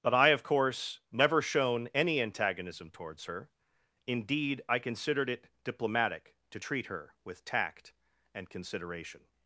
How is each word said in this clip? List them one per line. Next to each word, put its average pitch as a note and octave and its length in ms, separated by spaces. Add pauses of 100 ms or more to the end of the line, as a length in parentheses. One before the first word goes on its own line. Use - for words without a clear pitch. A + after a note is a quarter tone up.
But A#2+ 120
I, C3+ 140
of D3 140
course, C3 560 (120)
never D3 300
shown A#2+ 520
any D#3 280
antagonism F#2 680
towards D#2+ 360
her; F#2+ 240 (580)
indeed, B2+ 640
I B2 100
considered C3 500
it B2 180 (180)
diplomatic A2 720 (140)
to G#2+ 80
treat B2+ 300
her D#2 280 (100)
with - 200
tact - 480 (420)
and F#2+ 160
consideration. E2+ 720 (220)